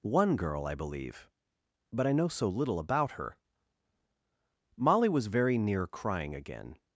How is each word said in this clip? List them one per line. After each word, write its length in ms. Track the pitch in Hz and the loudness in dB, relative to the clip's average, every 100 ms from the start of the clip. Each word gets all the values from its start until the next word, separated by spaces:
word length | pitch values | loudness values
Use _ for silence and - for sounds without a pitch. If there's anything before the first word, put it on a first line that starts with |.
"One 340 | 104 147 202 | 2 2 4
girl, 300 | 120 82 73 | 2 0 -2
I 100 | 71 | -4
believe. 540 | 73 76 71 64 - - _ _ _ _ _ _ | -4 -6 -6 -8 -12 -20 _ _ _ _ _ _
But 140 | 113 131 | -2 2
I 40 | |
know 160 | 143 170 | 2 2
so 220 | - 104 | 0 -2
little 300 | 95 139 87 | 0 -2 -2
about 320 | 78 139 143 | 0 0 0
her!" 260 | - 65 - _ _ _ _ _ _ _ _ _ _ _ _ _ | -4 -10 -10 _ _ _ _ _ _ _ _ _ _ _ _ _
Molly 340 | - 135 208 233 | 0 4 6 4
was 180 | 151 107 | 2 2
very 300 | 117 123 120 | 2 2 2
near 280 | 104 98 | 2 0
crying 480 | 90 - 113 90 73 | -2 -4 -4 -2 -4
again. 420 | 71 71 58 50 - _ | -8 -10 -12 -12 -16 _